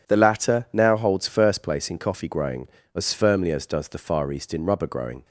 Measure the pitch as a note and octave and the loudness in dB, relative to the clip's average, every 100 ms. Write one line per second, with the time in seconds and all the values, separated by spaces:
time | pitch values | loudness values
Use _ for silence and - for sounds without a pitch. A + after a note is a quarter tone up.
0 | _ G#2 G#2+ G#2+ - A#2+ A#2 G#2 A2+ A2 | _ 6 6 4 0 0 0 2 4 4
1 | A2 F#2+ - - G#2+ F#2+ - D2 - E2+ | 2 0 -2 2 2 2 -4 -6 -6 -6
2 | G#2+ F#2 - E2 C#2+ B1+ C2 _ _ F2+ | -6 -6 -6 -4 -4 -6 -12 _ _ -8
3 | - - G#2+ G2+ F2 D2 - D#2 C#2+ - | -6 2 2 4 0 -2 -4 -6 -6 -12
4 | - D#2 C#2+ C#2+ - D#2+ E2+ G2+ D2+ B1 | -4 -4 -2 -6 -8 -6 -2 -2 -4 -6
5 | A#1+ B1+ _ | -8 -10 _